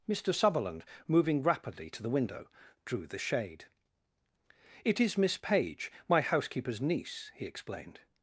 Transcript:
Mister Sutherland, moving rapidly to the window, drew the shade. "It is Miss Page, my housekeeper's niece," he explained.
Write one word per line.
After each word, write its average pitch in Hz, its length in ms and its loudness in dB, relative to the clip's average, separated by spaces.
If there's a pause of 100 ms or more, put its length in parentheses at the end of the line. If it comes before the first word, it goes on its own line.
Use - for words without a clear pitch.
Mister 202 260 0
Sutherland, 107 500 0 (240)
moving 156 360 4
rapidly 120 480 -2
to - 120 -10
the 110 60 -2
window, 127 400 -2 (360)
drew 101 200 -4
the 95 140 -8
shade. 98 460 -4 (1160)
"It 226 160 2
is 233 160 4
Miss 190 220 2
Page, 113 560 0 (160)
my 165 140 6
housekeeper's 127 600 0
niece," - 540 -4
he - 100 -8
explained. 82 540 -12 (240)